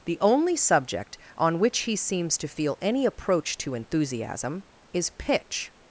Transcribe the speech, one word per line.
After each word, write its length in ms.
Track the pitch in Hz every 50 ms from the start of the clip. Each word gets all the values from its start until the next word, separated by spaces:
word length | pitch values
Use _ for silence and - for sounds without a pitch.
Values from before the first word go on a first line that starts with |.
| _
The 140 | - 170 -
only 360 | - 208 240 285 320 359 349
subject 600 | 294 - - 175 151 131 - - 87 101 - - - - - -
on 220 | - 160 165 165 170
which 200 | 202 240 - -
he 160 | - 233 214
seems 420 | 185 - - 202 180 175 165 - -
to 80 | -
feel 300 | 147 - - 151 147 135 -
any 240 | - 196 240 269 269
approach 520 | 214 - - - - 185 165 - - - -
to 160 | - 143 127
enthusiasm, 880 | 117 113 - - 160 151 131 131 113 110 - - - - 127 151 190 - - _ - - - -
is 160 | 180 170 -
pitch. 640 | - - - - 269 - - - - - - - _ - - -